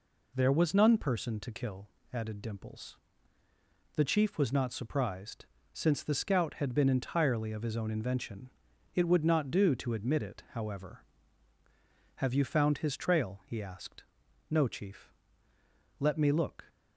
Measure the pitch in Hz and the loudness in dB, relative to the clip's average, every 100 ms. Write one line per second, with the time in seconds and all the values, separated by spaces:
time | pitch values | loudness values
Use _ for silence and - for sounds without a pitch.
0 | _ _ _ 123 131 143 170 196 220 226 | _ _ _ 2 4 4 4 6 6 6
1 | - 117 - 107 - 110 113 95 107 _ | 2 -2 -2 -4 -6 -6 -6 -6 -14 _
2 | _ 123 110 104 110 101 117 - - - | _ -6 -6 -6 -8 -8 -12 -14 -16 -18
3 | _ _ _ _ _ _ _ _ _ - | _ _ _ _ _ _ _ _ _ -2
4 | 147 208 214 - 127 135 127 - 117 143 | 2 2 2 0 0 0 -2 -6 -4 -2
5 | 117 95 101 - - _ _ - 160 147 | -2 -4 -12 -16 -20 _ _ 0 2 2
6 | - 143 - 190 160 - 139 123 135 131 | -2 -4 0 0 0 -2 -2 2 4 2
7 | - 170 151 117 110 110 117 113 110 110 | 0 0 2 2 -2 -4 -2 -2 -2 -2
8 | 113 127 - 98 127 _ _ _ _ - | -2 -2 -4 -12 -14 _ _ _ _ -2
9 | 175 175 156 165 143 165 202 127 123 113 | 2 4 4 2 2 2 4 2 0 -2
10 | 113 151 101 - - 117 107 98 92 - | 0 0 -2 -10 -10 -6 -4 -6 -10 -16
11 | _ _ _ _ _ _ _ _ _ _ | _ _ _ _ _ _ _ _ _ _
12 | _ - 131 131 135 156 147 143 151 - | _ -4 -2 0 0 2 2 2 -2 -2
13 | - 175 101 98 _ 113 98 92 - - | 0 0 0 -8 _ -6 -6 -10 -14 -18
14 | _ _ _ _ _ 156 131 - 98 - | _ _ _ _ _ 0 0 -2 -10 -12
15 | - _ _ _ _ _ _ _ _ _ | -20 _ _ _ _ _ _ _ _ _
16 | 143 151 147 151 151 - - _ _ | 0 2 2 2 0 -6 -20 _ _